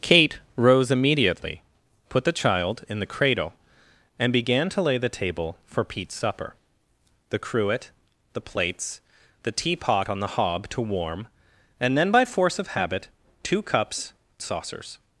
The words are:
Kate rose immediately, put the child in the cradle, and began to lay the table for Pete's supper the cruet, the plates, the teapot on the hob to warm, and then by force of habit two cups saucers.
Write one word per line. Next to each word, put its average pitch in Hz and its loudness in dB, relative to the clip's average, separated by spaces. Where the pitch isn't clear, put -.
Kate 170 6
rose 127 6
immediately, 127 2
put 127 0
the 170 2
child 98 0
in 107 -6
the 98 -4
cradle, 104 -2
and 123 0
began 123 2
to 202 -2
lay 143 0
the 123 -2
table 85 -6
for - -4
Pete's - -10
supper - -6
the 110 -2
cruet, 107 -2
the 110 -6
plates, - -4
the 113 -4
teapot 123 0
on 98 -4
the 98 -4
hob 92 0
to - -6
warm, 95 -4
and 127 2
then 175 2
by 247 6
force 180 0
of 190 -6
habit 92 -4
two 202 0
cups - -2
saucers. - -8